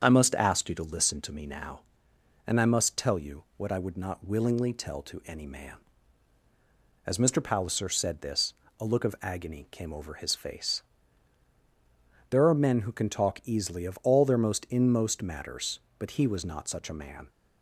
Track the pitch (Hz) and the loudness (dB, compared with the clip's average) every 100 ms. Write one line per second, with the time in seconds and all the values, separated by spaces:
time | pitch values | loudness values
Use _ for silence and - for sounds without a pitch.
0 | 127 127 123 - 101 92 - 82 80 82 | 10 8 8 4 4 2 -2 -6 -6 0
1 | - 76 - 76 73 71 76 - _ _ | 0 -2 -10 -10 -10 -10 -10 -12 _ _
2 | _ _ _ _ - 117 113 117 - - | _ _ _ _ 0 2 4 4 2 0
3 | 131 92 71 73 - _ 101 95 92 90 | -2 -2 -4 -12 -18 _ -4 -2 -4 -6
4 | 95 - 98 110 117 120 123 120 - 71 | -8 -8 -4 0 2 2 0 -4 -8 -8
5 | - 95 - 80 73 69 69 65 _ _ | -10 -14 -12 -12 -12 -14 -16 -18 _ _
6 | _ _ _ _ _ _ _ _ _ _ | _ _ _ _ _ _ _ _ _ _
7 | - 87 123 165 - 104 90 - 92 - | -6 0 2 2 0 -2 -2 -4 -4 -2
8 | 90 73 71 69 - _ _ _ 110 117 | -4 -6 -6 -4 -4 _ _ _ 0 0
9 | 110 - 98 90 82 73 71 - 82 76 | 0 -4 -8 -6 -8 -12 -14 -12 -10 -10
10 | 76 76 82 - - - - - _ _ | -12 -10 -6 -4 -6 -8 -6 -8 _ _
11 | _ _ _ _ _ _ _ _ _ _ | _ _ _ _ _ _ _ _ _ _
12 | _ _ _ 127 160 151 143 120 104 - | _ _ _ 4 6 6 4 4 0 -4
13 | 107 - 101 - - 110 95 87 90 95 | -4 2 0 0 -4 -2 -2 -6 -8 -2
14 | 123 135 139 123 110 104 - 123 123 117 | 4 6 6 4 2 0 -2 2 4 4
15 | 110 - 95 76 - - - - _ _ | 2 -2 -6 -8 -10 -8 -8 -10 _ _
16 | 104 - 135 98 87 76 - 78 - 78 | -6 0 0 0 -4 -8 -8 -8 -8 -10
17 | 71 69 67 _ _ _ | -12 -14 -18 _ _ _